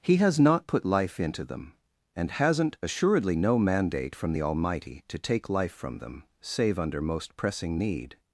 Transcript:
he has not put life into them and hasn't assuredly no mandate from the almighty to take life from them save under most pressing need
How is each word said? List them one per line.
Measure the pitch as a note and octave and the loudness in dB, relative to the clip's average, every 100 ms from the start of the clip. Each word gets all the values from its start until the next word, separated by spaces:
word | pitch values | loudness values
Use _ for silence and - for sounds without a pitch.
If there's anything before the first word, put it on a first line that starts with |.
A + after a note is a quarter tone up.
he | - F3+ | 4 4
has | G3+ D3+ | 6 6
not | D3 E3+ - | 6 6 2
put | B2 | -2
life | F#2 G2 F#2+ - | 2 2 0 -2
into | D#2+ - | -4 -4
them | C#2 B1+ D#2 _ _ _ _ | -10 -10 -14 _ _ _ _
and | - E2+ | -6 -4
hasn't | - D3 D#3+ D#3+ - | 0 2 2 0 -2
assuredly | E2+ - F3+ G3+ F#2+ | -8 0 2 2 2
no | E2 G2 A#2+ | 2 2 4
mandate | G2 F#2+ F#2 C#2+ C2 | 2 2 0 -2 -6
from | - E2 | -6 -4
the | D#2+ | -2
almighty | D2+ D#2 F2 E2 - B1+ - | -2 0 -2 -4 -8 -18 -12
to | E2 | -10
take | - A#2 - | -4 -4 -2
life | G2 F2+ | -4 -4
from | - C2+ A#1 | -6 -10 -10
them | A#1 C2 - _ | -12 -14 -18 _
save | - - A2 F2+ | -10 -2 0 0
under | D#2+ D2 | -2 -2
most | D#2 D#2+ - | -2 -4 -6
pressing | - G2+ - E2 E2 | -6 -4 -4 -4 -2
need | G#2+ D#2 B1 - _ | -2 -4 -8 -18 _